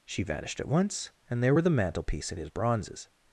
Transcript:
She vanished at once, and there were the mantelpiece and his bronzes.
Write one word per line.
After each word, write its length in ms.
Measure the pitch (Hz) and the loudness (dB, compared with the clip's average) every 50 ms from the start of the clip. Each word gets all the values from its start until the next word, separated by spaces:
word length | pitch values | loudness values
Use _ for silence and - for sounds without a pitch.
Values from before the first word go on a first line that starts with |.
| _ | _
She 180 | - - - 95 | -6 -4 -4 -2
vanished 360 | - 76 69 - - - - | -2 -2 -4 -4 -6 -6 -6
at 80 | - | -2
once, 440 | - 135 170 190 208 - - - - _ _ _ - | 2 2 2 2 2 -2 -6 -8 -10 _ _ _ -4
and 140 | 123 120 123 | -2 2 4
there 120 | 127 | 4
were 100 | 143 165 | 4 6
the 80 | 165 180 | 4 4
mantelpiece 600 | 160 123 95 87 80 85 78 - - 76 - - | 4 4 2 2 0 -2 -2 -2 -2 -2 -4 -6
and 80 | - 82 | -6 -6
his 120 | 78 78 | -8 -6
bronzes. 580 | _ 87 107 120 120 110 85 - - - - _ _ _ _ _ | _ 0 2 2 2 0 -2 -6 -10 -14 -16 _ _ _ _ _